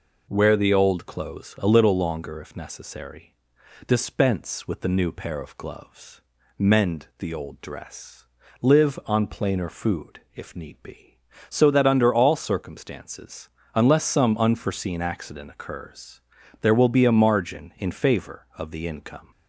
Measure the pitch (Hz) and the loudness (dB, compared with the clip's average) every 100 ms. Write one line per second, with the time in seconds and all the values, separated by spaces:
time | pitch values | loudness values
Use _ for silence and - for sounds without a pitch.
0 | _ _ _ 101 104 107 101 98 98 90 | _ _ _ 2 4 4 4 4 2 0
1 | - - 78 80 - - 101 113 110 92 | -6 -10 -10 -12 -16 -4 4 6 6 2
2 | 87 80 80 78 78 - 76 - - 76 | -2 -4 -8 -12 -12 -14 -14 -14 -16 -14
3 | 71 76 _ _ _ _ _ - - 123 | -14 -16 _ _ _ _ _ -20 -2 -2
4 | - - 131 92 - - - - 92 95 | -2 2 2 2 -6 -12 -10 -6 -2 0
5 | 90 78 85 76 67 - 78 73 - - | 0 -4 -8 -8 -10 -12 -12 -12 -18 -20
6 | - - _ _ _ _ 101 107 95 80 | -20 -20 _ _ _ _ 4 4 2 -4
7 | - _ 82 80 71 69 - 73 - - | -12 _ -8 -8 -10 -12 -12 -12 -14 -20
8 | - - _ _ _ _ 123 147 151 131 | -20 -20 _ _ _ _ 4 4 4 -2
9 | - 107 104 - 101 95 85 - 113 85 | -2 0 0 -2 -2 -2 -4 -4 -2 -2
10 | - - _ - - 87 78 76 - - | -6 -20 _ -18 -14 -12 -14 -14 -20 -20
11 | _ _ _ - - - 151 139 135 135 | _ _ _ -20 -14 2 4 4 2 4
12 | 120 117 131 156 - 95 - 82 - 73 | 2 4 2 2 -2 -4 -4 -16 -14 -14
13 | - - 82 - - _ _ 113 120 156 | -14 -18 -16 -20 -20 _ _ 0 2 2
14 | - 151 120 110 113 113 98 - 95 85 | 0 0 2 2 0 0 -4 -6 -6 -4
15 | 87 85 - 73 71 - - 71 - - | -6 -8 -12 -14 -16 -16 -12 -12 -14 -20
16 | - - _ _ - - 110 113 123 127 | -20 -20 _ _ -20 -2 2 4 4 4
17 | 123 113 110 107 90 71 80 _ 92 - | 4 6 4 2 -2 -12 -16 _ -8 -2
18 | 139 107 - - _ - 80 82 82 76 | 0 0 -4 -18 _ -12 -10 -6 -8 -8
19 | - 71 _ _ | -14 -18 _ _